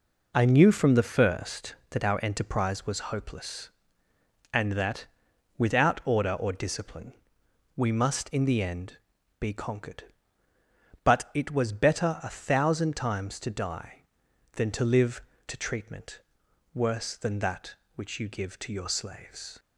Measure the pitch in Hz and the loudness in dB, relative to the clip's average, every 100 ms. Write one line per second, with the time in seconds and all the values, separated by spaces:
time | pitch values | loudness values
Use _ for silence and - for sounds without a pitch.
0 | _ _ _ 123 123 131 202 202 147 120 | _ _ _ 4 6 10 8 8 6 6
1 | 117 - 107 - - - - - _ 123 | 4 4 4 4 -8 -12 -14 -18 _ -2
2 | 104 101 110 101 104 - 95 98 - 101 | 0 0 -2 -2 -2 0 0 -2 -6 -6
3 | - 107 - 78 - - - _ _ _ | -6 -8 -8 -14 -12 -14 -16 _ _ _
4 | _ _ _ _ _ 120 104 101 98 117 | _ _ _ _ _ -2 0 0 -2 -4
5 | - _ _ _ _ - 113 123 156 - | -14 _ _ _ _ -2 2 4 2 2
6 | - 110 98 95 104 92 101 - - - | 0 0 0 -2 -4 -4 -6 -6 -10 -14
7 | 127 - _ _ _ _ _ - 120 110 | -16 -20 _ _ _ _ _ -2 0 2
8 | 131 - - 139 135 117 92 87 92 - | 0 0 -4 -2 2 2 0 -6 -10 -16
9 | _ _ _ _ 110 101 - 104 - - | _ _ _ _ -6 -4 -8 -8 -12 -16
10 | - _ _ _ _ _ _ _ _ - | -20 _ _ _ _ _ _ _ _ 0
11 | - 123 - 147 - 143 117 104 139 160 | 4 4 2 -6 -2 -2 -2 4 2 4
12 | 170 160 - - - 135 151 160 160 147 | -2 -2 -10 -12 0 2 2 2 -2 -2
13 | 127 101 98 - 131 107 95 82 - - | -2 -2 -6 -8 -6 -4 -6 -6 -12 -20
14 | _ _ _ _ _ - 110 - 120 127 | _ _ _ _ _ -4 -4 0 4 4
15 | 123 - - _ - - - 117 - 101 | 4 -2 -18 _ -14 -10 -6 -6 -8 -16
16 | - - _ _ _ _ _ 120 117 113 | -16 -20 _ _ _ _ _ -2 0 0
17 | - - 113 101 98 87 - - _ - | -8 -6 -4 0 -2 -4 -14 -20 _ -12
18 | 104 - 107 - 98 - - 101 90 - | -10 -8 -8 -6 -8 -8 -8 -8 -4 -6
19 | 101 87 - - - - _ | -6 -14 -18 -16 -16 -18 _